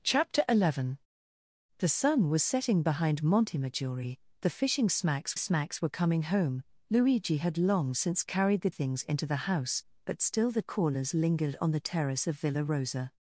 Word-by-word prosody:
CHAPTER 295 +1 +3
eleven 150 - +2 0.8
The 180 - 0
sun 235 - +3
was 160 -1 +3
setting 255 -8 +2
behind 155 -1 0
Monte 195 +2 +2
Maggiore, 130 -1 -4 0.2
the 180 - +2
fishing 270 - +1
smacks 155 -5 0
smacks 165 -4 -1
were 165 - 0
coming 165 +2 0
home, 155 -7 -1 0.3
Luigi 240 - +3
had 170 +2 -2
long 175 -7 +1
since 175 +7 +1
carried 195 +1 +1
the 195 - 0
things 130 -6 -3
into 150 0 -2
the 145 -3 -3
house; 155 -10 -1 0.2
but - - -6
still 230 +2 +2
the 230 -2 0
callers 150 -4 -1
lingered 160 -3 0
on 165 -1 +1
the 155 - 0
terrace 145 -4 -2
of 160 -3 -2
Villa 150 0 -2
Rosa. 130 -3 -3
160 Hz, 165 wpm, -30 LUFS, 140-195 Hz, 0.8 s, CHAPTER